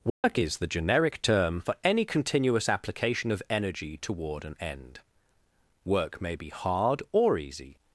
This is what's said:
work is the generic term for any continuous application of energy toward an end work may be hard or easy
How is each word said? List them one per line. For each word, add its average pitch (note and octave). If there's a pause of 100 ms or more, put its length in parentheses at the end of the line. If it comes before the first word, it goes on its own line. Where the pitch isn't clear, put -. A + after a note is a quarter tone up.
work -
is E2
the -
generic A2+
term F2
for -
any G#3+
continuous C3
application A2+
of G2
energy F#2
toward D#2
an D2+
end C2+ (880)
work F2
may E2+
be D#2
hard G2+ (100)
or G3+
easy C#2 (160)